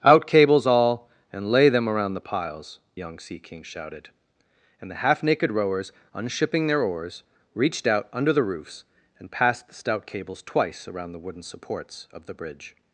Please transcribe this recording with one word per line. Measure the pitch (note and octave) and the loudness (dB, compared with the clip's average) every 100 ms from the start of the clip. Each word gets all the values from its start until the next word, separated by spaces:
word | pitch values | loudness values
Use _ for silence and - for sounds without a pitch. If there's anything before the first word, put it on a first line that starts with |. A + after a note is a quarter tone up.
"Out | C3+ D#3+ | 8 6
cables, | - D#3+ D3 D3 | 8 6 8 6
all, | B2+ B2 A#2+ A#2+ _ _ _ | 4 4 4 0 _ _ _
and | G2 G2+ | -8 0
lay | B2 C#3+ | 4 4
them | A#2+ A2+ | 4 0
around | G#2+ G2+ | -2 -4
the | F#2+ - | -6 -6
piles," | G2+ E2+ D#2 D2+ - _ | -6 -6 -10 -16 -20 _
young | - E2+ E2 | -14 -12 -14
sea | - E2 | -14 -16
king | - E2 | -14 -16
shouted; | D#2 E2+ D#2 D#2 - _ _ _ _ _ _ _ | -14 -12 -12 -14 -16 _ _ _ _ _ _ _
and | F#2+ | -14
the | F#2 | -2
half | C3 D3+ | 0 2
naked | D3+ D#3 C#3 | 0 0 0
rowers, | G#2+ G2+ F#2+ G2 _ _ | 0 -2 -2 -6 _ _
unshipping | G2 A#2+ - D#3 E3 D#3 | -10 -8 -2 0 0 0
their | D3 | 0
oars, | A2 E2+ F2 - _ _ _ | -2 -4 -8 -14 _ _ _
reached | G#2 C3+ - A#2+ | -2 -2 0 0
out | G#2+ - | 0 -2
under | A#2+ C#3+ | -2 2
the | D3+ | 2
roofs | G#2+ E2+ D2+ - _ _ _ _ | 0 -4 -10 -20 _ _ _ _
and | G2 | -16
passed | - B2 A#2+ - | 2 2 2 -12
the | |
stout | - - G#2+ | -10 -4 -4
cables | - G#2 F#2 F#2 | -6 -10 -10 -14
twice | - D#3 F#2 - - | -4 -2 -2 -4 -12
around | F2+ F2 | -10 -10
the | F2 | -10
wooden | F2 F2 | -12 -12
supports | - - - F#2+ - - - | -16 -18 -10 -10 -10 -18 -18
of | - - | -18 -16
the | |
bridge. | - E2 C#2+ - _ _ | -12 -12 -12 -20 _ _